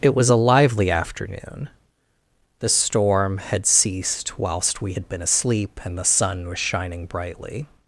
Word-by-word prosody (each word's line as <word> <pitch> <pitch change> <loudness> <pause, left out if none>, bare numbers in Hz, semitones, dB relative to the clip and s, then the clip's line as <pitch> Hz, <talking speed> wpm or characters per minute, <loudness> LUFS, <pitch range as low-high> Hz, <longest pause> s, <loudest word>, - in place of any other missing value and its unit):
It 140 -2 +3
was 125 -1 +3
a 120 - +6
lively 120 -4 +4
afternoon; 85 -1 -6 0.9
the - - -4
storm 100 -2 +2
had 95 0 -6
ceased 95 -6 +2
whilst 90 +2 -2
we 100 -2 -7
had 90 -1 -9
been 95 -2 -9
asleep, 105 +2 0
and 90 - -9
the 90 - -9
sun 95 -3 +2
was 90 +1 -9
shining 85 -2 -5
brightly. 90 - -11
95 Hz, 150 wpm, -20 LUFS, 90-115 Hz, 0.9 s, a